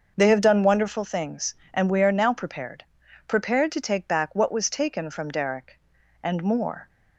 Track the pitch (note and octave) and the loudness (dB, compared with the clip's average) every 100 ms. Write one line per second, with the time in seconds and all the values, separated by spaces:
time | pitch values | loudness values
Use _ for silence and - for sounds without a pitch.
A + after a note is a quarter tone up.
0 | _ - G3+ G#3+ G#3+ G#3 G3 G#3 G#3 - | _ 2 4 6 6 6 4 2 0 -4
1 | G3+ F#3 D3 C#3+ - - _ - F#3 F#3+ | -6 -6 -6 -8 -10 -10 _ -2 0 4
2 | G3 G3 A3+ B3 F3+ - B2 D3 _ _ | 2 4 0 0 -8 -10 -12 -14 _ _
3 | _ - - G#3+ G#3 B3+ D#4 D#4 - G3 | _ -20 -2 -2 0 0 0 -4 -4 -4
4 | - E3 D#3 G3 A3 A3+ - - D4 F#3+ | 0 -2 -2 0 0 0 -4 -4 -4 -4
5 | D#3+ - D3+ D#3 C3+ C3 _ _ _ _ | -8 -8 -6 -4 -4 -6 _ _ _ _
6 | _ _ E3+ F3 F3+ A#3+ F3+ D#2+ - _ | _ _ -4 -2 -2 -2 -4 -8 -18 _
7 | _ | _